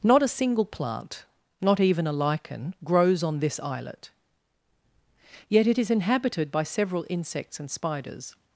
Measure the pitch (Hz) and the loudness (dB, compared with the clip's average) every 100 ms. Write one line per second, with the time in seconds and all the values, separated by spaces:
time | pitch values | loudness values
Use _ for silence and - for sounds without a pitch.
0 | 214 269 277 - 254 226 208 - 131 113 | 6 6 4 0 0 0 -2 -4 -6 -6
1 | - - - _ _ _ 190 202 190 170 | -10 -16 -18 _ _ _ 2 4 4 2
2 | 160 147 147 151 - 113 139 - 147 175 | 0 0 0 -2 -6 -10 -10 -10 0 4
3 | 180 180 160 151 147 - 139 127 123 - | 4 2 -2 -2 -4 -4 -8 -8 -10 -14
4 | - _ _ _ _ _ _ _ _ _ | -20 _ _ _ _ _ _ _ _ _
5 | _ _ _ - _ 214 220 240 214 220 | _ _ _ -20 _ 4 6 2 2 2
6 | 180 254 247 - 147 156 156 - 202 180 | 2 0 0 -2 -2 -2 -2 -2 -2 -2
7 | - 180 165 143 - - 143 - 165 147 | -4 -6 -4 -8 -10 -12 -10 -6 -4 -6
8 | 131 123 - - _ | -8 -12 -14 -18 _